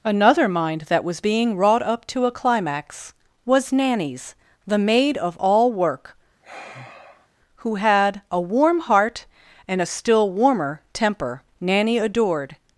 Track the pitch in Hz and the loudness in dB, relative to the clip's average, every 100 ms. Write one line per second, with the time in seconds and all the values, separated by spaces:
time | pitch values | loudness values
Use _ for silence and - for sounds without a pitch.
0 | 220 202 208 302 240 175 160 160 156 170 | -2 4 4 4 2 0 -2 -4 0 0
1 | 175 170 214 220 233 185 202 233 220 233 | 0 -4 -2 0 -2 2 2 2 0 -6
2 | - 262 247 240 254 233 165 143 - - | -6 -2 -2 0 0 0 -2 -6 -10 -20
3 | - _ _ _ - 269 254 269 269 233 | -20 _ _ _ 0 0 2 -2 0 -2
4 | 147 127 - _ _ _ - 208 202 233 | -4 -8 -16 _ _ _ -4 0 2 2
5 | 285 277 175 170 190 214 247 208 170 131 | 2 -2 -6 -2 0 2 2 0 -2 -2
6 | - - _ _ - - - 127 123 - | -14 -20 _ _ -20 -20 -18 -20 -20 -20
7 | - _ _ _ _ _ 233 208 220 202 | -20 _ _ _ _ _ -6 -2 2 4
8 | 202 196 _ 180 175 233 311 339 311 202 | 2 -2 _ -6 -2 2 2 2 2 2
9 | 220 - - _ _ - - 185 170 - | 2 -6 -20 _ _ -20 -6 -4 -4 -4
10 | - 220 208 180 262 233 143 151 _ - | 2 2 2 2 2 2 -4 -8 _ -2
11 | 214 202 127 123 _ _ 180 196 214 233 | -2 -2 -8 -8 _ _ -2 0 0 0
12 | 214 226 214 156 135 - _ | -2 0 0 -2 -6 -14 _